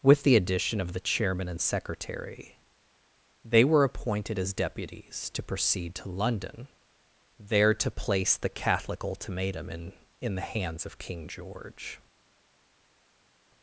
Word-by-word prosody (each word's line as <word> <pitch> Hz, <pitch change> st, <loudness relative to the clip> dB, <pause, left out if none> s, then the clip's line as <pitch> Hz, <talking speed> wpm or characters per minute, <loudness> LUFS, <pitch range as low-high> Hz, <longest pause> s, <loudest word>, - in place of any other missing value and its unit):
With 140 Hz, +1 st, +9 dB
the 135 Hz, -4 st, +8 dB
addition 95 Hz, +1 st, +2 dB
of 90 Hz, -1 st, -5 dB
the 90 Hz, -, -3 dB
Chairman 95 Hz, -2 st, 0 dB
and 85 Hz, -1 st, -5 dB
Secretary, -, -, -4 dB, 0.9 s
they 115 Hz, 0 st, +8 dB
were 150 Hz, +1 st, +6 dB
appointed 105 Hz, -5 st, -2 dB
as 95 Hz, +1 st, -1 dB
deputies 95 Hz, -, -5 dB
to -, -, -5 dB
proceed 85 Hz, 0 st, +1 dB
to 95 Hz, +1 st, -8 dB
London, 110 Hz, +5 st, -3 dB, 0.7 s
there 105 Hz, +1 st, +4 dB
to -, -, 0 dB
place 95 Hz, -2 st, +2 dB
the -, -, -3 dB
Catholic -, -, -1 dB
ultimatum 95 Hz, -2 st, -4 dB
in 85 Hz, +2 st, -9 dB, 0.3 s
in 120 Hz, -5 st, -3 dB
the 95 Hz, 0 st, -4 dB
hands 85 Hz, -6 st, -4 dB
of -, -, -15 dB
King 85 Hz, -4 st, -9 dB
George. -, -, -11 dB
95 Hz, 130 wpm, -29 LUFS, 90-115 Hz, 0.9 s, With